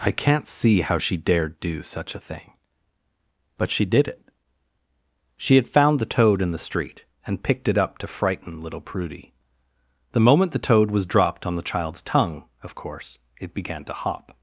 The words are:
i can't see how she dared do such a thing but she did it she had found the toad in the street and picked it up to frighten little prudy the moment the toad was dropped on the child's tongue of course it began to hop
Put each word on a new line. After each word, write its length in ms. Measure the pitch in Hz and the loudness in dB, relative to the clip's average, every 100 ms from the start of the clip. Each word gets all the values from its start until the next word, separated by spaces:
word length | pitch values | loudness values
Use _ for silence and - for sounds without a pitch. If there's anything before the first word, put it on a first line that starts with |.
i 60 | - | 0
can't 380 | - - 147 - | 2 0 0 0
see 340 | - 117 101 | 0 4 2
how 160 | 80 85 | 2 -2
she 180 | - | -2
dared 440 | 87 82 87 80 80 | -4 0 0 0 -6
do 240 | 85 80 | -8 -6
such 320 | 82 - - | -8 -12 -10
a 40 | - | -14
thing 340 | - - - _ _ _ _ _ _ _ _ _ _ - | -12 -14 -14 _ _ _ _ _ _ _ _ _ _ -6
but 120 | - | -4
she 140 | - | 0
did 240 | 98 113 147 | 2 2 2
it 140 | - _ _ _ _ _ _ _ _ _ _ _ | -6 _ _ _ _ _ _ _ _ _ _ _
she 220 | _ - 131 | _ 4 4
had 100 | - | 6
found 320 | 147 147 147 | 4 4 2
the 140 | - | 0
toad 280 | - 113 95 | 2 4 4
in 120 | 90 | 0
the 120 | 82 | -4
street 380 | - 90 73 - _ _ - | -4 -4 -4 -12 _ _ -8
and 160 | 95 | -4
picked 240 | - 131 - | -2 -2 0
it 100 | 98 | 0
up 200 | 92 _ | -2 _
to 100 | - | -14
frighten 540 | - 98 95 - 80 | -4 -2 -2 -10 -12
little 200 | 80 78 | -10 -12
prudy 520 | - 95 85 73 - _ _ _ _ _ _ _ _ | -8 -8 -8 -10 -18 _ _ _ _ _ _ _ _
the 120 | 117 | 4
moment 280 | 113 151 185 | 6 6 2
the 140 | - - | -2 4
toad 220 | 113 107 | 4 4
was 160 | 104 | 0
dropped 400 | 90 104 87 - | 2 2 2 0
on 120 | 90 87 | -6 -4
the 140 | - | -4
child's 300 | 90 80 82 | -4 -6 -8
tongue 440 | - 147 95 76 - _ | -2 0 0 -4 -16 _
of 120 | - | -16
course 440 | - 80 71 - - _ _ | -12 -12 -12 -16 -20 _ _
it 120 | 90 | -10
began 300 | - 87 78 | -10 -8 -10
to 80 | 73 | -10
hop 400 | - 101 50 - - | -6 -6 -6 -12 -20